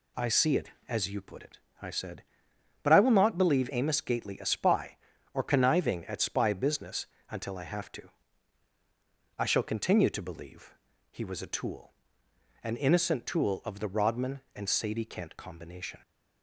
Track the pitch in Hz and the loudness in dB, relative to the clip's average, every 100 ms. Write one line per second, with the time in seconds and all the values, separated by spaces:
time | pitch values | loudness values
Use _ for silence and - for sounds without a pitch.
0 | _ - 120 - 156 120 - _ - 117 | _ -6 0 2 2 0 -2 _ -4 -4
1 | 98 98 - - - - _ _ 92 - | -2 -6 -8 -16 -16 -20 _ _ -8 -8
2 | 90 87 _ _ _ _ _ _ 143 165 | -8 -12 _ _ _ _ _ _ 6 8
3 | 240 214 208 170 185 139 123 123 147 147 | 8 6 4 4 2 4 2 0 0 -2
4 | - 120 101 98 98 - - 92 73 - | -2 -2 -2 -8 -4 0 2 2 -2 -18
5 | _ _ _ 135 - 131 127 165 143 87 | _ _ _ -6 0 2 4 4 2 -2
6 | 82 107 - 131 110 95 127 - 90 - | -6 -4 -2 2 2 2 0 -2 -6 -10
7 | - _ _ 104 - 95 87 104 - - | -10 _ _ -8 -6 -8 -6 -8 -8 -14
8 | - _ _ _ _ _ _ _ _ _ | -16 _ _ _ _ _ _ _ _ _
9 | _ _ _ - 120 - - 110 - 214 | _ _ _ -6 0 0 0 -4 2 4
10 | 123 - 90 78 71 - - _ _ _ | 4 2 -8 -10 -12 -16 -20 _ _ _
11 | _ - 98 92 92 - 117 73 - _ | _ -8 -6 -6 -6 -6 -6 -8 -14 _
12 | _ _ _ _ _ _ 113 117 139 170 | _ _ _ _ _ _ -6 0 4 4
13 | - 139 - 170 110 95 117 98 104 104 | 2 -2 -2 0 2 0 -4 -6 -4 2
14 | 104 117 127 135 _ - 101 - 107 107 | 2 2 -4 -6 _ -8 -4 -2 -2 -4
15 | 110 - 82 - 95 82 82 90 - - | -4 -8 -10 -10 -12 -12 -12 -10 -10 -12
16 | _ _ _ _ | _ _ _ _